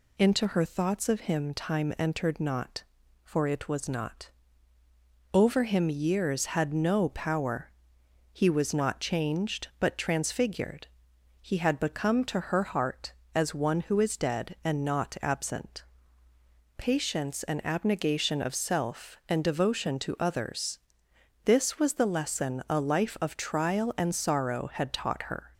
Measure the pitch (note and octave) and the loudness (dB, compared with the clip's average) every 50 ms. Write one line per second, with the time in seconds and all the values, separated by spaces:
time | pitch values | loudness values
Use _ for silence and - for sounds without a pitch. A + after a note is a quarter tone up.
0 | _ _ _ - G3+ G3 G3+ - G#3+ G3+ - F3+ E3 - - - F3+ F#3 G3+ - | _ _ _ 4 6 6 6 4 2 2 2 2 2 2 0 0 0 0 0 0
1 | - - A3+ G#3 - - E3 D3+ C#3+ C#3+ C#3+ - - - D#3+ D3+ D3+ D3+ - - | 2 0 0 0 2 0 0 0 0 -2 -4 -6 -4 -2 0 0 0 0 0 0
2 | D#3+ D#3+ D#3 - - E3 D3+ - D#3 D3 C3+ B2 - - - - - _ _ _ | 0 0 0 2 0 0 0 0 -2 0 0 -2 -4 -6 -10 -14 -14 _ _ _
3 | _ _ - _ _ - - D#3+ D3+ C#3+ D3+ D3 - - D3 C#3 - - C3 A#2+ | _ _ -20 _ _ -2 0 0 2 2 0 -2 -2 -4 -4 -4 -2 -4 -4 -4
4 | A2 - - - - - _ _ _ _ _ _ - _ _ _ _ _ _ _ | -4 -6 -8 -14 -20 -20 _ _ _ _ _ _ -20 _ _ _ _ _ _ _
5 | _ _ _ _ _ _ - F#3 G#3 A#3+ - C4 A#3+ A3 G3+ F#3 E3+ D#3+ D3 C#3+ | _ _ _ _ _ _ 4 6 6 6 4 2 0 2 2 2 2 2 0 0
6 | D3+ D#3+ F#3 G3+ F#3 D3 C3+ B2+ - - - F3 D#3 C#3+ D3+ D#3 D#3 E3+ G3 G#3+ | 0 2 2 2 2 0 0 -2 -4 -2 0 0 0 2 2 2 2 2 2 2
7 | F#3+ D3 - - - D#3 D#3 D#3 C#3 B2 A#2 B2+ - - - - _ _ _ _ | 2 0 -2 -4 -4 -2 -2 0 0 -2 -2 -4 -6 -14 -20 -20 _ _ _ _
8 | _ _ _ - _ _ _ - G3 F#3 D3+ D3 C#3+ - - D3 C#3 C3 - - | _ _ _ -20 _ _ _ 4 4 4 4 4 0 0 0 0 0 0 -2 -4
9 | - - F#3 E3 D#3 D3+ D3+ E3+ G3+ G#3+ - - - - _ _ F#3+ F3 - - | -4 -2 0 0 0 0 0 0 -2 -4 -4 -8 -10 -12 _ _ 0 0 0 -2
10 | - - E3 D#3+ D#3 - - - B3 A3+ - - - - - - - - - - | -2 0 0 0 0 -2 0 0 0 0 0 -6 -6 -6 -8 -14 -16 -20 -20 -20
11 | _ _ _ _ _ - _ _ - - G3 F3 E3+ E3 D3+ C3+ D#3 D3+ - - | _ _ _ _ _ -20 _ _ -6 -4 -4 2 2 2 2 2 -2 -4 -2 -2
12 | - G#3+ A#3 B3 B3+ - - F#3 - - - F#3 G3 - - D3+ B2+ C3 - - | 0 2 2 2 0 0 -2 -4 -2 0 0 0 0 0 -2 -2 -2 -2 -4 -8
13 | - - - - - _ - D#3+ D#3+ D3+ - C#3+ D3 D3+ D#3 E3+ - - G3+ G3+ | -16 -16 -16 -18 -20 _ 0 0 0 0 -2 -2 0 2 2 0 0 0 2 2
14 | G#3+ G#3+ - - - C3 A#2+ A#2 - - - - - D#3+ D#3 D3 C#3+ C#3+ C#3+ C#3+ | 2 0 0 -2 0 0 0 -2 -4 -8 -12 -4 -2 -2 0 0 0 0 0 -2
15 | - - - - - - - - - - - - - - - - - - - - | -2 -4 -6 -6 -2 -2 -2 -2 -2 -6 -6 -6 -8 -10 -16 -18 -18 -18 -20 -20
16 | _ _ _ _ - - _ _ _ _ _ - _ _ _ - - B3 B3+ C#4 | _ _ _ _ -20 -20 _ _ _ _ _ -20 _ _ _ -6 -2 0 0 0
17 | - - - D#3+ C#3+ C#3 C#3+ - - - D#3 D3+ - D#3 D#3+ E3+ - G#3+ G#3 F#3 | -2 -4 -4 -4 -4 -4 -6 -8 -6 -4 -4 -4 -2 -2 -4 0 0 0 0 2
18 | - D3+ D3 D3+ - - D3+ D3 B2+ B2+ C3 - - - F#3 D#3+ B2+ A2+ - - | 0 0 0 0 0 -2 0 0 -2 -2 -2 -4 -2 0 0 0 0 -2 -6 -10
19 | - - - - _ - F3 D#3+ D#3 E3+ D3+ D#3 F#3 G#3+ A#3 - - E3 C3+ C3+ | -16 -18 -20 -20 _ 0 0 2 2 0 2 4 2 2 2 0 -2 -2 -2 -2
20 | - - - - - F3 E3+ B2+ A2 - - - - - - _ _ _ _ _ | -4 -6 -2 0 0 0 0 -2 -6 -6 -6 -8 -8 -8 -8 _ _ _ _ _
21 | _ _ _ _ _ _ _ _ _ - A3 C4+ - - - - D4+ C#4+ - - | _ _ _ _ _ _ _ _ _ 6 6 6 4 0 0 0 0 0 2 2
22 | A#3+ G#3 F3+ D#3+ D3+ - - - D3+ C3 B2+ B2+ - - D3+ D3+ C#3 C#3 D3 E3+ | 2 2 2 0 -2 -2 -4 -2 -2 -2 -2 -6 -2 0 0 0 2 2 2 2
23 | G#3+ A3 - - E3 D3+ - - - - - D#3 D#3+ E3+ F#3 G#3 A3 A#3 - - | 2 0 -2 -4 -4 -4 -4 -6 -6 -2 0 0 0 2 0 0 0 -2 0 0
24 | F3 F3 E3+ - - - D3+ C#3+ C3 B2 A#2+ B2 - C3+ - - C#3+ C3+ - - | 0 0 0 0 0 0 2 2 2 0 -2 -2 -4 -6 -4 -4 -4 -4 -4 -4
25 | - A#2 - - - - - G1+ - - - | -2 -4 -2 -2 -4 -8 -8 -8 -8 -14 -20